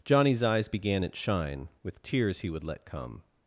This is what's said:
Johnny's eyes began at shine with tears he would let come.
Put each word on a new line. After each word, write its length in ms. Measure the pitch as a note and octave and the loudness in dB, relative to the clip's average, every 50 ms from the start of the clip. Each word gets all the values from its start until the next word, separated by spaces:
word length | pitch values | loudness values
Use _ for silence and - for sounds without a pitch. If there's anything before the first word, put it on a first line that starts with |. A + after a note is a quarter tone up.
| _ | _
Johnny's 380 | - C#3 C#3 C#3+ C#3+ B2+ A2+ | 4 4 6 6 6 4 4
eyes 260 | A#2+ A2+ A2 A2 A2 | 2 2 2 2 0
began 380 | - - G2+ G2+ G#2 G2 G2 | 0 -4 -2 0 2 2 2
at 140 | F2+ E2+ - | 0 -2 -4
shine 540 | - - - G2+ F2+ D#2+ D2 C#2+ C2+ C2+ - _ _ | -6 -2 0 0 0 0 -2 -6 -8 -10 -12 _ _
with 200 | _ F#2+ - - | _ -10 -10 -10
tears 380 | - - - C3 A#2 G2+ F2+ - | -10 -4 -2 0 0 0 -2 -4
he 100 | - F2 | -6 -6
would 140 | D#2+ D#2 D2+ | -6 -6 -6
let 220 | D#2+ D2+ - _ | -8 -8 -10 _
come. 380 | - - D2 B1+ A#1+ A1 - _ _ _ _ _ | -12 -10 -10 -10 -10 -12 -16 _ _ _ _ _